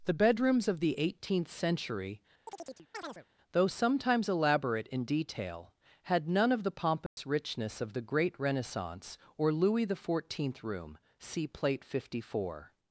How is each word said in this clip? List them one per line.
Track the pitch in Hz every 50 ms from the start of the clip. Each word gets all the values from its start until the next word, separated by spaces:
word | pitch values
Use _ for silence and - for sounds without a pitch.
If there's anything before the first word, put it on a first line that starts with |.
| -
The | - 170
bedrooms | 147 208 226 247 214 254 262 262 247 208
of | 220 185 160
the | 170 156 -
eighteenth | - 156 175 - _ - - 196 180 165 -
century, | - - - 170 175 - - - 120 98 95 95 104 - _ _ _ _ _ - - - 330 - 262 - 156 _ - 427 359 302 214 175 131 _ _ _ _ _ -
though | 170 185
sometimes | - - - 233 240 269 269 - 254 247 233 202 -
elaborate | 190 165 156 147 147 147 135 127 113 110 110
in | - - 131 123
detail, | 117 147 156 156 - - - 101 90 85 85 85 - _ _ _ - - _ _
had | - 185 170 151
none | 160 180 190 220 240
of | 254 220
the | 190 196
pompous | - - - 160 160 160 - - _ - -
richness | 131 143 151 - - - - 110 107 - -
of | 120 107 101
the | 123
great | 117 107 135 151 170 180 -
Renaissance | - 135 139 139 135 117 - - 110 92 85 85 95 - - - _ - - _
or | - 151 156
Louis | 156 160 180 202 220 233 233
the | 185 190
Fourteenth | - - - 165 165 - _ - - 147 135 123 -
room | - 110 101 90 82 78 76 - _ _ _
(see | _ - - - 180 151
Plate | 143 - - - 143 139 131 -
fifty | - - 135 - - - 117 110
four). | - - 110 98 90 80 76 73 - _ _ _ _